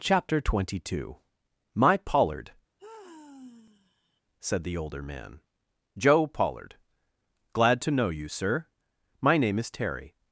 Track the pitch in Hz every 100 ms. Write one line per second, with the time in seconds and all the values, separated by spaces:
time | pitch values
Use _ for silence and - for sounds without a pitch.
0 | - 190 - 156 - 107 92 95 - 82
1 | 57 - _ _ _ _ _ 104 135 190
2 | - 139 92 76 - _ _ _ 427 440
3 | 381 320 294 277 254 233 220 208 196 _
4 | _ _ _ _ - 95 82 85 78 71
5 | 71 69 52 57 _ _ _ _ _ -
6 | 127 156 156 - 85 60 50 - _ _
7 | _ _ _ _ _ 113 113 123 - 139
8 | 107 78 76 - 95 135 - _ _ _
9 | _ _ 135 165 113 101 113 - 107 67
10 | 73 _ _